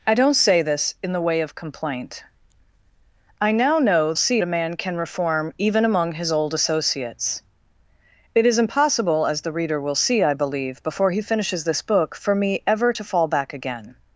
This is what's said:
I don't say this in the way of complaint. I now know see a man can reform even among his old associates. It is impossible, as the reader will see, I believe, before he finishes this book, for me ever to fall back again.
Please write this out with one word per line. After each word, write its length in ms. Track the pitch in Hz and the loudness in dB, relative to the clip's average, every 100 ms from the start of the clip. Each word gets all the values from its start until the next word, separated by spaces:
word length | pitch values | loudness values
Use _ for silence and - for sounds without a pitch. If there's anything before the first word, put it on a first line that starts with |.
| - | 2
I 80 | |
don't 180 | 220 269 | 4 4
say 300 | 277 208 175 | 4 4 4
this 320 | 151 147 - - | 4 -2 -2 -6
in 100 | 185 | -4
the 80 | 180 | -2
way 200 | 170 165 | 0 0
of 120 | 151 | -2
complaint. 680 | - 160 - 151 127 123 - - _ _ _ _ _ _ _ _ _ _ _ | -8 -12 -8 -6 -6 -8 -14 -18 _ _ _ _ _ _ _ _ _ _ _
I 120 | 214 | 0
now 260 | 220 262 320 | 2 2 4
know 360 | 247 170 156 | 4 4 2
see 280 | 160 - 247 | 0 0 0
a 40 | 175 | 0
man 300 | 170 165 170 | -2 -2 -4
can 200 | 185 170 | -6 -4
reform 560 | 165 - 170 156 156 - | -4 -2 0 0 -2 -2
even 260 | 208 214 | 0 2
among 280 | 226 196 170 | 2 2 0
his 180 | 160 170 | -2 -2
old 240 | 156 151 | 0 0
associates. 880 | 151 - 160 151 143 120 110 - - _ _ _ _ _ _ _ _ _ | -2 -2 0 -2 -4 -8 -6 -8 -8 _ _ _ _ _ _ _ _ _
It 120 | 233 233 | 2 4
is 120 | 226 | 2
impossible, 680 | 226 277 294 - 190 156 143 | 0 2 2 2 0 2 0
as 140 | 151 | -2
the 120 | 170 | -4
reader 280 | 156 160 151 | -4 -2 -2
will 140 | 139 | -2
see, 280 | 143 - 240 | -2 0 2
I 120 | 160 | 2
believe, 480 | 143 143 139 131 131 | 2 -2 -2 -6 -6
before 280 | 160 - 190 | -8 0 0
he 100 | 190 | 0
finishes 440 | 208 220 202 175 | -2 -2 -2 -2
this 180 | 156 151 | -2 -4
book, 320 | - 202 156 | 0 0 0
for 200 | - - | -2 -2
me 280 | 202 202 196 - | 0 0 0 0
ever 260 | 214 240 | 0 0
to 140 | 233 | -2
fall 240 | 208 180 160 | -2 0 2
back 260 | 147 135 | 0 -2
again. 420 | 139 131 120 107 - _ | -8 -8 -8 -12 -20 _